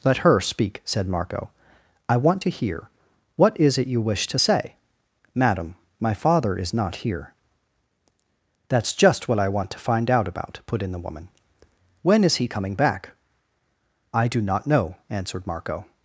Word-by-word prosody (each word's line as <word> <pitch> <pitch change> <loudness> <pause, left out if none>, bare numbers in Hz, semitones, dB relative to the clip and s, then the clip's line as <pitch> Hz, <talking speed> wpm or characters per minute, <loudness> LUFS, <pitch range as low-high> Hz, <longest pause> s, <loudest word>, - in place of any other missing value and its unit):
"Let 130 -1 +4
her - - +6
speak," - - -3
said 95 - -2
Marco. 90 -1 -5 0.6
"I 120 - +4
want 165 +9 +3
to 185 - 0
hear. - - -6 0.5
What 205 +4 +5
is 145 -4 +5
it 130 -1 0
you 120 -3 -1
wish 110 -4 0
to - - -3
say, - - +3 0.6
Madam? 95 -9 0 0.2
My 110 -1 0
father 150 - +2
is 95 +1 -5
not 115 -6 -2
here." - - -6 1.3
"That's - - +1
just - - +5
what 120 -4 +2
I 100 - +1
want 100 -1 -3
to - - -10
find 115 -1 0
out 120 -6 +3
about," 90 - -9
put 115 -3 -4
in 95 -2 -5
the 90 - -8
woman. 85 -1 -12 0.7
"When 205 +4 +5
is 170 - +5
he 125 - -1
coming 100 -3 -5
back?" - - 0 1.0
"I 115 +1 +2
do 120 -1 -1
not 95 +4 -2
know," 145 -10 +1
answered 95 -2 -7
Marco. 85 -3 -7
115 Hz, 170 wpm, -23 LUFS, 95-130 Hz, 1.3 s, her